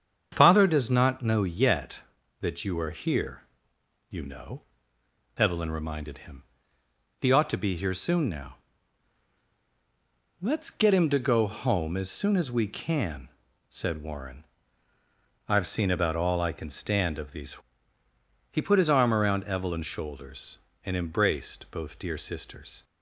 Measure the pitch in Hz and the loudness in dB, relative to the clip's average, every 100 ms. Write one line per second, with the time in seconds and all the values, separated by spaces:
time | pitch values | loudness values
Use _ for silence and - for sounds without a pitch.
0 | _ _ _ - 147 190 190 156 120 127 | _ _ _ 6 8 8 6 2 2 4
1 | 127 127 117 110 95 85 127 78 67 - | 2 0 0 2 0 2 2 2 -2 -16
2 | _ _ _ _ 90 78 98 85 80 76 | _ _ _ _ -4 -2 -4 -4 -4 -4
3 | 165 127 67 65 _ _ _ _ _ _ | -2 -2 -2 -10 _ _ _ _ _ _
4 | _ 90 71 67 67 131 _ _ _ _ | _ -8 -8 -12 -12 -14 _ _ _ _
5 | _ _ _ - 101 87 80 80 80 78 | _ _ _ 0 0 2 -2 -2 -4 -6
6 | 76 69 - 69 _ _ _ _ _ _ | -8 -12 -16 -18 _ _ _ _ _ _
7 | _ _ 131 135 156 95 101 87 95 92 | _ _ 2 4 2 -2 -2 -2 -2 -2
8 | - 175 135 73 69 - _ _ _ _ | -2 0 0 -4 -10 -18 _ _ _ _
9 | _ _ _ _ _ _ _ _ _ _ | _ _ _ _ _ _ _ _ _ _
10 | _ _ _ _ 190 311 - - 214 190 | _ _ _ _ -2 -2 -4 0 4 4
11 | 160 139 123 117 104 - 135 95 80 92 | 4 2 4 2 2 -2 0 2 2 -2
12 | 95 - 202 196 139 120 107 - - 160 | -4 -2 2 2 2 0 -2 -4 -2 0
13 | 92 71 65 _ _ _ _ - 92 78 | -2 -4 -14 _ _ _ _ -6 -4 -4
14 | 78 73 67 65 - _ _ _ _ _ | -6 -8 -10 -14 -20 _ _ _ _ _
15 | _ _ _ _ - 104 90 - 98 87 | _ _ _ _ 0 0 2 0 0 2
16 | 85 82 87 87 85 80 78 - - 101 | 0 2 0 2 -2 -4 -8 -8 -2 0
17 | 90 73 71 78 69 - _ _ _ _ | 0 -4 -8 -10 -12 -14 _ _ _ _
18 | _ _ _ _ _ - - 196 156 139 | _ _ _ _ _ -6 2 2 6 4
19 | 123 110 104 98 98 95 92 82 80 - | 4 4 4 0 0 -2 -2 -4 -4 -6
20 | 78 69 67 67 - - _ _ - 92 | -6 -8 -14 -14 -16 -18 _ _ -4 -4
21 | 85 80 104 76 - - - 85 76 - | -2 2 2 2 -8 -16 -10 -8 -8 -8
22 | 87 78 - 80 - 71 - - _ _ | -8 -6 -6 -8 -10 -16 -16 -16 _ _